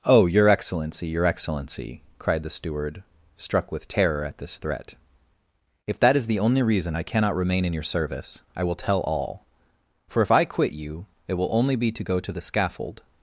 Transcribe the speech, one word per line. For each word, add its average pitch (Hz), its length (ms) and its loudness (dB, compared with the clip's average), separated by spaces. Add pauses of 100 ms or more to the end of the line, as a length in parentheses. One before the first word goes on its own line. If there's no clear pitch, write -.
"Oh, 120 220 8
your 104 240 6
excellency, 85 580 0
your 82 180 0
excellency!" 71 760 -4 (160)
cried 80 240 -2
the 78 80 -8
steward, 76 540 -6 (340)
struck - 340 -2
with 78 160 -8
terror 78 380 0
at 73 140 -10
this - 180 -10
threat, - 380 -6 (880)
"if 104 140 -6
that 131 160 6
is 131 100 2
the 110 140 0
only 123 240 2
reason 90 340 0
I 87 80 -2
cannot 107 320 0
remain 92 300 2
in 87 80 0
your 78 100 -4
service, 73 600 -4 (120)
I - 80 -4
will 87 140 0
tell 98 240 0
all, - 440 -4 (640)
for 113 160 0
if - 80 0
I 143 140 4
quit - 260 -2
you, 76 360 -10 (200)
it 92 60 -4
will 90 180 0
only 131 240 2
be 117 160 0
to 107 140 -10
go 92 160 0
to - 100 -8
the 90 100 -6
scaffold." - 600 -4 (200)